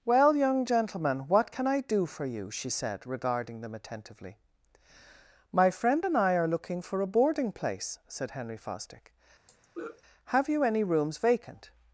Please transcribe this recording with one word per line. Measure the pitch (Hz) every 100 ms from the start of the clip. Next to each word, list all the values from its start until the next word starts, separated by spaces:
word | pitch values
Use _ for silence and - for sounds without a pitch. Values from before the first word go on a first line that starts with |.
"Well, | - 247 285
young | 294 269 262
gentleman, | 247 233 220 185 151 131 135
what | 196 240
can | - 262
I | 277
do | 262 214
for | 175 -
you?" | 135 113 98
she | - 131
said, | - 117 98
regarding | 123 127 127 123 120 113
them | 113
attentively. | 110 - 113 - 107 92 98 _ _ _ _ _ - - - _ _ _
"My | 185 185
friend | - 233 294
and | 381 285
I | 190
are | 180 165
looking | 165 - 180
for | - 190
a | 196
boarding | 214 285 311 240
place," | - 123 95 - - _
said | - 135
Henry | 139 117 113
Fosdick. | - 95 - - - _ _ _ _ _ _ - 330 - _ _ -
"Have | 247 277
you | 302
any | 254 220
rooms | 202 160 151 156
vacant?" | 233 240 - - - _ _